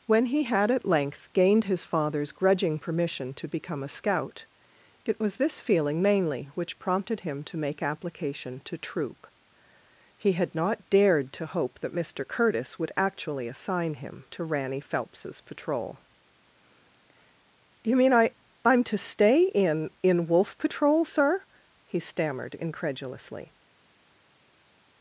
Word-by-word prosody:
When 225 +2 +5
he 295 +5 +1
had 225 -4 +2
at 255 -2 0
length 145 -6 0
gained 200 +4 +5
his 190 -3 -2
father's 150 -2 -1
grudging 190 -4 +2
permission 170 -5 -3
to 165 - -7
become 155 -2 -6
a - - -6
scout, - - -3 0.6
it 220 -3 -1
was 210 -3 -1
this 290 +4 0
feeling 160 -7 +1
mainly 190 -8 +2
which 175 -1 -5
prompted 195 +3 -2
him 145 -4 -6
to 165 - -8
make 150 -1 -4
application 145 -4 -5
to - - -7
Troop. - - -6 0.9
He 200 -2 +2
had 180 -1 -1
not 165 +7 -1
dared 180 -9 +5
to 165 - -6
hope 130 -4 -4
that - - -6
Mister 165 -5 -4
Curtis 230 - 0
would 160 -2 -4
actually 155 -9 -1
assign 165 +5 -3
him - - -13
to 175 - -6
Ranny 135 -4 -3
Phelps's 145 - -6
patrol. - - -6 1.8
"You 235 +2 +2
mean 260 0 +6
I 230 -1 +6 0.3
I'm 245 +1 +7
to 215 - -1
stay 245 - +5
in 155 -5 +2
in 180 -2 +4
Wolf 170 +4 +3
patrol, 310 +1 +3
sir?" 310 +5 +2 0.4
he 180 - -3
stammered 155 -6 -4
incredulously. 145 -5 -7
175 Hz, 140 wpm, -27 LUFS, 150-215 Hz, 1.8 s, I'm